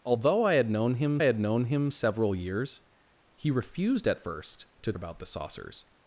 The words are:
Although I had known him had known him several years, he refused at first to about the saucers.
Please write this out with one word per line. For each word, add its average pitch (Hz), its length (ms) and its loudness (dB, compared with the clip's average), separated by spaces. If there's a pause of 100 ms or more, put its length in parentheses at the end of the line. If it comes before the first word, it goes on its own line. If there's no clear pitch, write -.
Although 135 400 4
I 196 100 4
had 123 160 4
known 113 260 2
him 147 280 0
had 120 160 4
known 110 260 2
him 143 240 0
several 110 460 0
years, 92 480 -6 (520)
he 147 160 -2
refused 180 560 0
at 98 140 0
first - 480 -10 (160)
to 110 120 -2
about 85 240 -12
the 90 60 -12
saucers. 58 600 -10 (200)